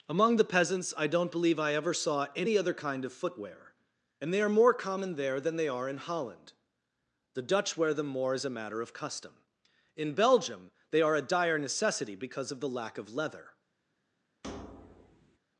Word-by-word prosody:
Among 220 Hz, +9 st, +5 dB
the 220 Hz, -, +6 dB
peasants 180 Hz, -1 st, +2 dB
I 155 Hz, -, +1 dB
don't 175 Hz, +3 st, +1 dB
believe 170 Hz, -1 st, +2 dB
I 150 Hz, -1 st, +1 dB
ever 170 Hz, +3 st, 0 dB
saw 145 Hz, -2 st, 0 dB
any 210 Hz, +5 st, +2 dB
other 180 Hz, -3 st, 0 dB
kind 140 Hz, -4 st, -5 dB
of 125 Hz, -, -9 dB
footwear, 125 Hz, -7 st, -9 dB, 0.5 s
and 160 Hz, +6 st, -4 dB
they 200 Hz, -, +3 dB
are 210 Hz, -, +3 dB
more 225 Hz, +4 st, +8 dB
common 190 Hz, -4 st, -5 dB
there 135 Hz, -1 st, -2 dB
than 165 Hz, +1 st, -2 dB
they 160 Hz, -2 st, 0 dB
are 125 Hz, +1 st, -3 dB
in 140 Hz, -, -6 dB
Holland. 165 Hz, +4 st, -7 dB, 0.8 s
The 130 Hz, -, -6 dB
Dutch 200 Hz, +6 st, +1 dB
wear 160 Hz, -2 st, +2 dB
them 150 Hz, 0 st, -3 dB
more 130 Hz, -1 st, -2 dB
as 130 Hz, +1 st, -3 dB
a 140 Hz, -, -3 dB
matter 110 Hz, -1 st, -7 dB
of 115 Hz, -, -9 dB
custom. -, -, -9 dB, 0.6 s
In 150 Hz, -1 st, -4 dB
Belgium 210 Hz, -, +3 dB, 0.2 s
they 155 Hz, -, +4 dB
are 155 Hz, -1 st, +4 dB
a -, -, +1 dB
dire 175 Hz, -1 st, +2 dB
necessity 145 Hz, -, -1 dB
because 130 Hz, +5 st, -7 dB
of 130 Hz, -, -12 dB
the 145 Hz, -, -3 dB
lack 120 Hz, -4 st, -7 dB
of -, -, -11 dB
leather. -, -, -6 dB
155 Hz, 185 wpm, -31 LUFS, 135-180 Hz, 0.8 s, more